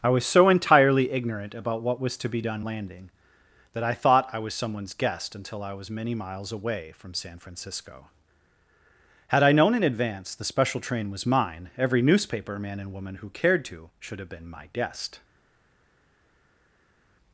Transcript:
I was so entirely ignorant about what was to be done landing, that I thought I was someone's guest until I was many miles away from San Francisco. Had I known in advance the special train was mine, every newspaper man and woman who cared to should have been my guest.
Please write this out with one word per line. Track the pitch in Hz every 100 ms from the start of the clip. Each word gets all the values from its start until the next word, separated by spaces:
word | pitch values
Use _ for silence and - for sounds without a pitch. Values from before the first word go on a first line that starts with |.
I | 120
was | 127
so | - - 190
entirely | 185 - 147 135 135 127
ignorant | 131 117 107 101
about | 113 117 113
what | 117 123
was | 127 -
to | 120
be | 117
done | 110 110
landing, | 110 110 98 90 92 _ _ _ _ _ _
that | 117
I | 117
thought | 117 139 127 127
I | 113
was | 110
someone's | - 113 104 98
guest | - 127 87 -
until | 101 95 107
I | 101
was | 98 95
many | 110 113
miles | 113 92 95 101
away | 110 110 104 80 -
from | 95
San | 90 90 85
Francisco. | - 87 98 - - 65 - _ _ _ _ _ _ _ _ _ _ _ _
Had | 139
I | 143
known | 151 170
in | 240
advance | 165 113 120 98 95
the | -
special | - - 131 127
train | - 120 101
was | 98 120
mine, | 131 98 82 92 -
every | 127 123
newspaper | 127 202 - 110 98 101
man | 101 101
and | 98
woman | 95 95 95
who | 104
cared | - 170 180
to | 127 82 82 _
should | - 98
have | 92
been | 87 85
my | 82 76
guest. | 117 104 - - - _ _ _ _ _ _ _ _ _ _ _ _ _ _ _ _ _ _ _ _ _